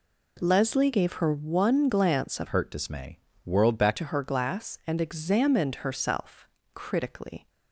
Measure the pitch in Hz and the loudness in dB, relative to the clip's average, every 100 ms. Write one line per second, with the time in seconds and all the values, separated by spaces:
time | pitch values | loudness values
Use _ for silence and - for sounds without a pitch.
0 | _ _ _ - 175 185 226 262 277 220 | _ _ _ -4 2 4 4 2 2 2
1 | 180 - 160 147 151 170 208 277 285 202 | 0 0 0 0 -2 2 2 4 2 4
2 | 185 139 - - - 92 - 78 - 71 | 4 2 -2 -8 -2 0 0 -8 -6 -8
3 | 65 - _ _ - 95 113 113 104 - | -8 -14 _ _ -2 4 4 4 2 2
4 | 151 147 131 135 127 190 - - - 165 | -4 -4 -2 -2 -2 -4 -8 -10 -4 -2
5 | 160 160 160 208 285 247 139 131 135 - | -4 -6 0 2 2 2 0 -2 -6 -4
6 | - 82 - - _ _ _ - - 170 | -2 -4 -6 -20 _ _ _ -16 -4 -4
7 | 123 - - - _ _ _ | -4 -10 -12 -14 _ _ _